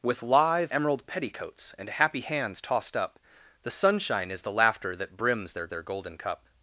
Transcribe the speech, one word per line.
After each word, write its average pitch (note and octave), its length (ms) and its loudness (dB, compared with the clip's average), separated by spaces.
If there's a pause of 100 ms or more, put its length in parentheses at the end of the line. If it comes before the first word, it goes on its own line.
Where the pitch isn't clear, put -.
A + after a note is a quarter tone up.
With B2 200 0
lithe, D#3 500 4
emerald D3 380 0
petticoats, - 720 -8
And G2+ 120 -10
happy D3+ 320 2
hands B2+ 400 -4
tossed - 340 -2
up, G#2 240 -4 (440)
The A#2+ 80 -6
sunshine C3 600 2
is F#2+ 120 -8
the G2+ 100 -4
laughter A2 420 4
That F#2 220 -8
brims A2 360 0
their E2+ 160 -8
their E2+ 140 -8
golden F2+ 340 -8
cup. F2 300 -8 (160)